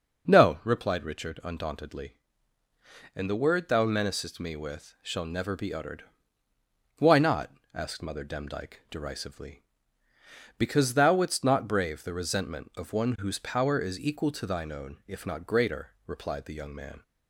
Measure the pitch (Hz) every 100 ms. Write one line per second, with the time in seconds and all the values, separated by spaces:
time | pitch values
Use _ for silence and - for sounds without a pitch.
0 | _ _ - 185 101 76 110 120 104 90
1 | 76 76 82 - 87 82 78 76 76 -
2 | 71 _ _ _ _ _ _ _ - -
3 | - - 95 107 143 175 170 117 110 107
4 | 104 - 85 - 85 78 76 78 - _
5 | - 95 82 87 92 95 98 80 76 -
6 | - _ _ _ _ _ _ _ _ _
7 | 151 147 160 87 64 - _ - 80 -
8 | 85 73 73 76 73 71 73 - _ 78
9 | 71 - - - 71 71 _ _ _ _
10 | _ _ - - - _ 120 147 131 127
11 | 147 185 180 - 131 131 101 104 87 76
12 | - 87 87 101 92 76 - - - 107
13 | 117 104 98 - - 123 135 143 92 92
14 | 147 147 151 147 95 90 80 73 69 -
15 | - 92 95 82 85 110 117 73 - _
16 | - 87 - 71 71 76 73 71 69 69
17 | _ _